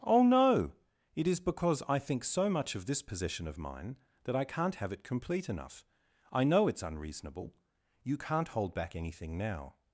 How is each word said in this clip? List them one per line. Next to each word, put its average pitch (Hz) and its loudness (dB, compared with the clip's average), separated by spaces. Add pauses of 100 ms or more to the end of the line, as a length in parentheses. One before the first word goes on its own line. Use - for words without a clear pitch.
Oh, 233 6
no! 247 6 (420)
It 160 0
is 180 2
because 175 0
I 139 2
think 131 -2
so 196 0
much 160 0
of 92 -6
this 139 -2
possession 87 -6
of 73 -8
mine 78 -8 (260)
that 123 -2
I 131 0
can't 175 -4
have 196 -4
it 95 -10
complete 175 -4
enough. 80 -8 (480)
I 127 2
know 175 6
it's - -2
unreasonable. 78 -8 (500)
You 139 -2
can't 156 -2
hold 101 -2
back 87 -6
anything 82 -6
now." 92 -6 (180)